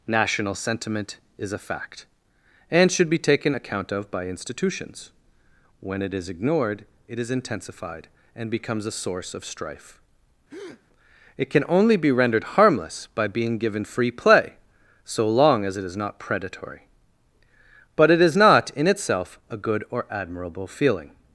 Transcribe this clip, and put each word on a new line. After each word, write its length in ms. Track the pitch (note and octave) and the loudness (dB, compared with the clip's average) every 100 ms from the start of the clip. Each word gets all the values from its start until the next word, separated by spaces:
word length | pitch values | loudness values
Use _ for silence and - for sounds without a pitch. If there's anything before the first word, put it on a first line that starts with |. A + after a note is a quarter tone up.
| - | 0
National 480 | A2+ G2+ - G2+ | 2 2 2 -2
sentiment 600 | G2 - A2+ - G#2+ G2+ - _ - | -4 -4 -4 -4 -6 -6 -14 _ -10
is 160 | G2+ | -8
a 60 | G2+ | -8
fact, 480 | - F2+ - - - _ _ _ _ _ _ | -8 -10 -10 -16 -20 _ _ _ _ _ _
and 200 | E3 F#3 | 4 4
should 180 | - E3 | 4 0
be 100 | D#3+ | 2
taken 360 | - C#3+ D3+ | 2 2 2
account 380 | B2+ - G2+ G2 | -2 -4 -6 -4
of 200 | G2+ G#2 | -6 -6
by 160 | F#2+ F2+ | -8 -6
institutions. 800 | F2+ - A#2+ F#3+ - - - - _ _ _ _ _ _ _ | -8 -10 -4 -4 -4 -12 -16 -20 _ _ _ _ _ _ _
When 220 | G2 G2 | -8 -4
it 120 | G2 | -4
is 140 | F#2+ F2 | -4 -8
ignored, 560 | E2+ A#2+ E3 A2 G#2 - _ - | -4 -2 0 -2 -4 -12 _ -12
it 100 | A#2 | -8
is 140 | A#2 | -4
intensified 760 | C3 B2+ G#2 - - F2+ E2 - _ _ | -6 -6 -10 -10 -14 -14 -14 -18 _ _
and 160 | A#2 A2+ | -12 -6
becomes 360 | A2+ - A2 G#2 | -6 -4 -6 -6
a 60 | |
source 420 | - G#2+ F2+ F2 | -8 -6 -8 -8
of 100 | F#2 | -12
strife. 560 | - - D#2+ C#2+ - - _ _ _ _ _ E4+ F#4+ B3 _ _ _ _ _ - | -14 -12 -12 -14 -20 -20 _ _ _ _ _ -18 -16 -18 _ _ _ _ _ -8
It 140 | C#3+ | 0
can 120 | D3 C3+ | 0 2
only 280 | F3 A3 G#3 | 2 4 4
be 140 | D3+ | 2
rendered 340 | B2 A#2+ A2 | 2 2 0
harmless 600 | - - G#3 B2+ D#2+ - - | 0 4 4 4 -4 -14 -10
by 120 | - G#2+ | -4 -4
being 320 | G#2 A#2 A2+ | -2 -4 -2
given 260 | A2 G#2 | -2 -4
free 300 | G2+ - B2 | -6 -2 -2
play, 420 | A#2 A3 G3 - - _ _ _ _ | 2 6 6 4 -14 _ _ _ _
so 240 | - - A2 | -8 -2 2
long 380 | A2+ D3+ A#2 G2 | 6 6 4 0
as 100 | F#2+ | -6
it 80 | |
is 120 | F#2+ F#2+ | -8 -6
not 240 | G#2 - | -8 -8
predatory. 640 | - G2+ F#2 - - - _ _ _ _ _ _ _ _ _ - _ - | -4 -4 -4 -12 -16 -16 _ _ _ _ _ _ _ _ _ -20 _ 4
But 160 | D#3 | 6
it 100 | E3+ | 8
is 160 | E3+ D#3+ | 6 8
not, 360 | G#3+ C3+ - | 8 8 4
in 160 | - E3 | -2 0
itself, 520 | G3+ - F#2+ F2+ - _ | 0 0 -2 -2 -12 _
a 60 | A2+ | -6
good 300 | A2+ G#2+ - | -2 -2 -4
or 160 | B2 - | -8 -6
admirable 560 | G#2 F2+ F2 F2+ E2+ F#2+ | -8 -8 -10 -10 -10 -12
feeling. 480 | - C#3+ F#2+ C#2+ _ _ | 0 0 0 -6 _ _